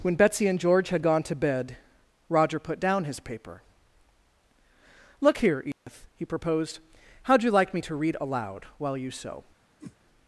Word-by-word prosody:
When 180 -1 0
Betsy 205 +2 +5
and 185 -1 0
George 180 +1 +3
had 175 -3 -1
gone 160 -1 +3
to 170 - -5
bed, 130 -5 -2 0.5
Roger 155 -1 +3
put 155 +1 -8
down 190 0 +1
his 140 -4 -8
paper. 115 -3 -14 1.6
"Look 295 +1 +4
here, 165 - +1
Edith," 125 -4 -12
he - - -10
proposed, 160 -1 -3 0.5
"how'd 265 -1 +6
you 240 - +2
like 190 -3 +3
me 175 - -2
to 160 - -8
read 155 +2 -2
aloud 120 -9 -6
while 140 -2 -5
you 130 0 -7
sew?" 130 - -12
160 Hz, 165 wpm, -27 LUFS, 140-185 Hz, 1.6 s, how'd